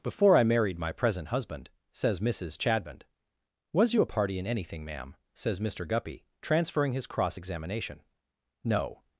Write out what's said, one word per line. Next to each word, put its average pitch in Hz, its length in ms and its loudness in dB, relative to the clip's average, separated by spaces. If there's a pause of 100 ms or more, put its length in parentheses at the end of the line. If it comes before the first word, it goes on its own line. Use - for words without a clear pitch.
"Before 202 320 6
I 131 60 8
married 110 380 2
my 82 120 -2
present 90 360 0
husband," 82 420 -6 (220)
says 107 280 0
Missus 95 380 -2
Chadband. 85 480 -2 (680)
"Was 214 220 2
you 233 80 4
a 151 60 4
party 98 340 0
in 92 80 -4
anything, 92 380 -4
ma'am?" 76 320 -10 (180)
says 98 260 -2
Mister 101 260 -4
Guppy, 82 380 -4 (160)
transferring 151 520 0
his 127 160 -4
cross 92 300 -2
examination. 85 640 -6 (600)
"No." 85 420 -2 (160)